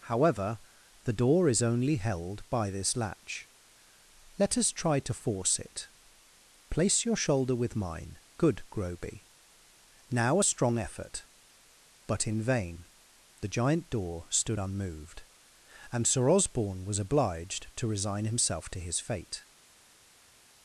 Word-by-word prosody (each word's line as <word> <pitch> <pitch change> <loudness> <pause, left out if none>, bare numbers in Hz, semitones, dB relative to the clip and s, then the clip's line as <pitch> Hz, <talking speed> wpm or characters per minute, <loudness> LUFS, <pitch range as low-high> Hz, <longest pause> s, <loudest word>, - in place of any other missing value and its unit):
However, 115 -5 +1 0.4
the 125 - -1
door 145 - +5
is 125 -3 +5
only 120 +6 +2
held 100 -3 -5
by 115 -5 -1
this 95 -1 0
latch; - - -6 0.9
let 200 +5 +3
us 235 -5 +5
try 155 -6 +1
to 125 - -5
force 95 -6 +1
it. - - -10 0.8
Place 185 +8 +4
your 225 -2 +1
shoulder 130 -6 +2
with 120 -1 -3
mine, 90 -7 -7 0.2
good - - +2
Groby. 90 -1 -8 0.8
Now 125 +9 +3
a 205 - +5
strong 125 -11 +4
effort!" 110 - -8 0.8
But - - 0
in 110 0 -2
vain. 95 -9 -2 0.6
The 105 -3 -7
giant 145 +7 +1
door 85 -9 -6
stood 110 -2 +2
unmoved, 95 -6 -7 0.7
and 120 -2 0
Sir 130 +1 +5
Osborne 110 - +3
was 105 0 -1
obliged 100 - -1
to 115 - -3
resign 105 0 -2
himself 110 -7 +1
to - - -9
his 85 -2 -2
fate. - - -7
115 Hz, 130 wpm, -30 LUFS, 95-130 Hz, 0.9 s, door